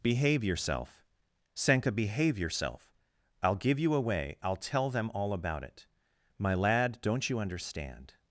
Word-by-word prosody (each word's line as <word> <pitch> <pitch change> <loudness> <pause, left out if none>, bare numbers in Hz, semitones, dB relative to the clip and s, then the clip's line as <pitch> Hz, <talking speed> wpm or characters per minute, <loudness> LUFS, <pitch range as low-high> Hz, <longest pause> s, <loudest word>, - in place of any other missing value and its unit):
Behave 135 +3 +4
yourself, 85 -10 -2 0.5
Senka, 130 -3 +4
behave 115 +5 +1
yourself, 85 -3 -3 0.5
I'll 90 +1 +4
give 130 +8 +2
you 160 +1 +2
away, 115 - 0
I'll 95 0 -1
tell 135 +6 -1
them 115 -3 -2
all 100 +1 -2
about 85 -7 -4
it, 65 - -15 0.5
my 95 -1 +1
lad, 115 +5 +3
don't 115 +6 0
you 130 - -1
understand 80 - -7
105 Hz, 145 wpm, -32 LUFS, 90-130 Hz, 0.5 s, Behave